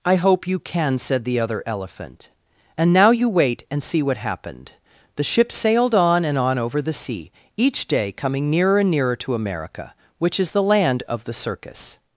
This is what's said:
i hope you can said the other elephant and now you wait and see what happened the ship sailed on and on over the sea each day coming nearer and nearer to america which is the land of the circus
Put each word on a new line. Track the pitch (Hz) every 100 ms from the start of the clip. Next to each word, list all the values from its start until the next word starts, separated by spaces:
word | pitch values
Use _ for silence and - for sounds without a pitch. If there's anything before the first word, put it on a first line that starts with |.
i | 175
hope | 185 185 185 180
you | 185
can | - 175 151 131
said | - 131
the | 117 120
other | 113 107 -
elephant | 104 95 - 78 62 - _ _ _ _ -
and | 170
now | 180 208
you | 240 240
wait | 180 135 117 -
and | 143
see | - 165
what | 139 117
happened | 113 92 - 64 65 _ _ _ _ -
the |
ship | 147 - 240
sailed | - 220 226 247 208
on | 175 175
and | 165 139
on | 127 131
over | 117 143
the | 143
sea | 151 - 104 76 _ _ -
each | 262 - -
day | 135 101
coming | - 135 135 147
nearer | 160 185 202
and | 196
nearer | 156 127 123
to | -
america | 117 104 85 78 - 65 _ _ _
which | 170 -
is | 185
the | 202
land | 196 208 160 127 -
of | 117
the | -
circus | 117 117 98 - - - - _